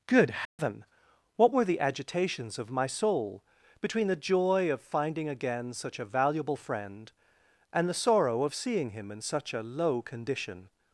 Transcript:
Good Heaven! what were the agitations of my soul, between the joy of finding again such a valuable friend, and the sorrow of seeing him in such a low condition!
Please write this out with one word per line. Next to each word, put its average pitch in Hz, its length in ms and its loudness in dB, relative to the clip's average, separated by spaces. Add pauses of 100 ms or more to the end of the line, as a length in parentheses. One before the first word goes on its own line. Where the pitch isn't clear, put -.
Good 208 240 6
Heaven! - 560 -6 (500)
what 240 160 6
were 254 140 4
the 175 140 0
agitations 139 760 -2
of 113 120 -6
my 131 160 0
soul, 135 560 -2 (400)
between 220 260 0
the 185 80 2
joy 185 560 2
of 127 80 -2
finding 156 480 -2
again 123 460 -4
such - 260 -8
a 117 60 -6
valuable 139 500 0
friend, 104 560 -8 (600)
and 175 160 2
the 175 60 -2
sorrow 143 500 4
of 147 100 -2
seeing 170 380 -2
him 101 200 -10
in 107 80 -10
such - 320 -6
a 113 100 -4
low 127 380 0
condition! 113 720 -8 (240)